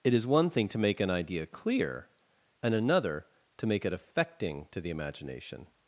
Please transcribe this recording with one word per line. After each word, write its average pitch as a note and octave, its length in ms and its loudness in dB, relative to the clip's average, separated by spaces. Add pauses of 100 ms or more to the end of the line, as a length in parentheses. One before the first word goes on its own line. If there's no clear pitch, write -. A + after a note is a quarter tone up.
It B2+ 100 4
is A2+ 120 4
one D3+ 240 4
thing A#2 200 2
to - 80 -6
make G#2 220 2
an G2 100 2
idea F2 360 -2
clear, D#2+ 640 -4 (520)
and A2+ 140 2
another A2 520 0 (300)
to A2+ 100 -2
make G#2 180 2
it F2+ 80 0
affecting F2 760 -4
to F#2+ 100 -8
the E2+ 80 -6
imagination. D2 760 -8 (200)